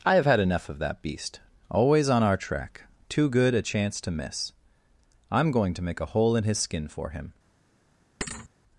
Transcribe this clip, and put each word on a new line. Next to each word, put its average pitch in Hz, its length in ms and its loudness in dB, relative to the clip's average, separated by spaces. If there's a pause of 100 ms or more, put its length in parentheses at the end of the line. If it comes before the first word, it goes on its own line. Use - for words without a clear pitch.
"I 185 120 4
have 165 100 6
had 131 140 6
enough 90 280 2
of 73 120 -12
that 76 240 -4
beast! - 380 -8 (280)
Always 139 400 2
on 120 140 4
our 101 120 4
track! - 500 -8 (220)
Too 147 220 0
good 127 240 4
a 110 80 2
chance 101 400 -2
to 95 100 -6
miss! - 400 -6 (800)
I'm 143 220 0
going 101 240 0
to 87 80 -6
make 87 160 -6
a 78 80 -4
hole 113 280 2
in 113 80 0
his 104 140 0
skin 78 300 -6
for 71 240 -10
him!" 73 220 -12 (1500)